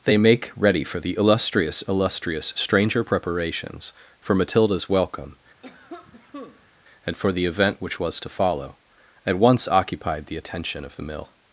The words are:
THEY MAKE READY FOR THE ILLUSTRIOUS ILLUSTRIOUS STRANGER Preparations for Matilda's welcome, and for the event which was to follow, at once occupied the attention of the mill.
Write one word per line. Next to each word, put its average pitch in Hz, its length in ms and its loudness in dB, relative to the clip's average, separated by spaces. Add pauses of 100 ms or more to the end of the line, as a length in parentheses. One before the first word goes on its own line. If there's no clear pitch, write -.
THEY 107 140 4
MAKE 110 380 4
READY 98 280 2
FOR - 160 -8
THE 87 160 -4
ILLUSTRIOUS 104 680 2
ILLUSTRIOUS 90 720 -2
STRANGER 107 480 2
Preparations 85 920 -4 (260)
for - 140 -6
Matilda's 95 560 2
welcome, 85 460 -2 (1700)
and 87 120 -6
for 98 160 0
the 90 140 0
event 98 340 0
which - 180 -8
was 82 220 -2
to - 80 -12
follow, 76 480 -2 (500)
at 92 120 0
once 120 300 6
occupied 78 600 -2
the 78 80 -8
attention 80 480 -8
of 67 120 -16
the 78 60 -12
mill. 76 320 -10 (180)